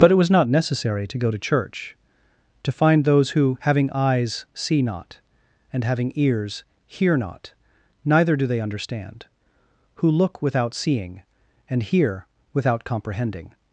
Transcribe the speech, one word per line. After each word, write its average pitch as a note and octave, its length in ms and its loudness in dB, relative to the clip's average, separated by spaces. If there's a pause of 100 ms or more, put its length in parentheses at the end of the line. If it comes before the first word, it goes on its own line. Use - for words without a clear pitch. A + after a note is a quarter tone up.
But E3+ 80 8
it F#3 60 6
was F3+ 160 4
not E3+ 180 4
necessary A#2+ 560 -2
to A2+ 140 -10
go A#2+ 100 0
to A2 100 -2
church, - 600 -6 (640)
to C#3 80 -2
find D#3 320 4
those C#3+ 280 4
who C3+ 320 0
"having C#3+ 280 0
eyes C3 640 -2
see - 280 -2
not, G2+ 380 -6 (540)
and B2+ 100 -4
having B2 320 -2
ears A#2 480 -2 (240)
hear F3 300 0
not, G2+ 340 -8 (540)
neither D#3 320 4
do C3+ 100 0
they A#2+ 140 -2
understand," G#2 640 -10 (680)
who E3 140 0
look E3+ 320 0
without B2 320 -2
seeing, F#2+ 480 -4 (480)
and B2 140 -2
hear A2 440 0 (260)
without B2 320 0
comprehending. G#2 680 -6 (220)